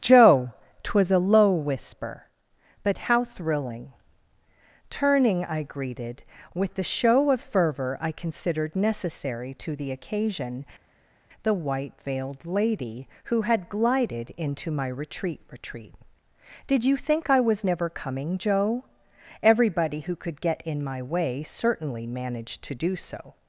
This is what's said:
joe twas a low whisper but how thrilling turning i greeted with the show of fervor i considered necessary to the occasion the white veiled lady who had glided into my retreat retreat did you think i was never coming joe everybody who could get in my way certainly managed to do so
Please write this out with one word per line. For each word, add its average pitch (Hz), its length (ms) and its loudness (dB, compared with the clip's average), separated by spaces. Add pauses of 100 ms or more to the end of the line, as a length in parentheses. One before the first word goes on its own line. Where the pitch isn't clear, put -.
joe 180 480 8 (320)
twas 190 300 2
a 185 80 4
low 202 340 6
whisper 143 680 -4 (580)
but 202 160 0
how 240 260 0
thrilling 135 720 -4 (960)
turning 254 560 2
i 156 160 -4
greeted 127 640 -8 (320)
with 190 180 -2
the 190 100 -4
show 247 460 4
of 262 100 2
fervor 143 640 0
i 160 100 -2
considered 156 640 -4
necessary 143 760 -2
to 151 220 -6
the 139 160 -6
occasion 143 760 -4 (760)
the 220 120 2
white 139 400 -4 (100)
veiled 135 400 -6
lady 170 640 -2 (160)
who 233 160 0
had 202 280 0
glided 220 680 0
into 156 340 -4
my 143 160 -2
retreat 143 540 -6 (100)
retreat - 440 -14 (760)
did 247 160 2
you 269 120 4
think 311 320 -2
i 269 120 6
was 226 240 0
never 175 240 0
coming 147 500 -6
joe 208 460 0 (580)
everybody 175 600 4
who 180 120 -4
could 160 260 -8
get 165 240 -2
in 147 200 -2
my 131 180 -6
way 143 400 -2
certainly 143 640 -4
managed 123 560 -6
to 131 140 -8
do 180 180 -2
so - 400 -12 (140)